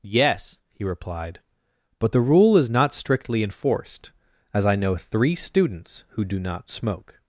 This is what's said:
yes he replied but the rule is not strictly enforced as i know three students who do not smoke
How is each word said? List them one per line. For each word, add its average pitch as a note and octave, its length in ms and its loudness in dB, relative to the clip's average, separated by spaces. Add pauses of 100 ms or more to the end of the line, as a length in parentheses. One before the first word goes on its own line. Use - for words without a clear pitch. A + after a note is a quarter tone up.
yes A2 560 0 (140)
he - 120 -10
replied E2+ 580 -8 (580)
but A2+ 140 0
the B2 100 2
rule F#3 340 6
is C3+ 140 4
not C3 240 0
strictly A#2 500 -2
enforced - 680 -6 (420)
as G2+ 120 0
i G2+ 100 4
know G2 200 0
three B2+ 400 0
students - 760 -2
who G#2+ 120 -4
do F#2+ 160 -4
not F#2 300 -6
smoke - 480 -8 (120)